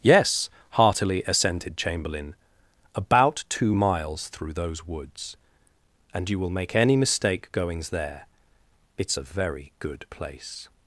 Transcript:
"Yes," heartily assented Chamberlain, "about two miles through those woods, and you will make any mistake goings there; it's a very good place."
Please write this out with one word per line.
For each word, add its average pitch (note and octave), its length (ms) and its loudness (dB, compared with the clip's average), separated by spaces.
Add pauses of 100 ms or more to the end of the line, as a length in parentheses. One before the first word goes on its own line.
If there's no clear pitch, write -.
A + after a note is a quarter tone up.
"Yes," - 480 6 (220)
heartily G2+ 560 4
assented F2 500 0
Chamberlain, D2+ 580 -6 (600)
"about B2 540 4
two G#2+ 260 0
miles F2 540 0
through D#2+ 260 -10
those E2 340 -6
woods, D2 480 -12 (760)
and F2+ 160 -4
you G2 100 0
will F2+ 100 -2
make F#2 260 -4
any B2+ 200 6
mistake A2 560 0
goings E2+ 380 -4
there; D2 380 -6 (680)
it's - 200 -4
a - 60 -6
very C#2+ 580 -6
good D2 300 -8
place." - 580 -14 (200)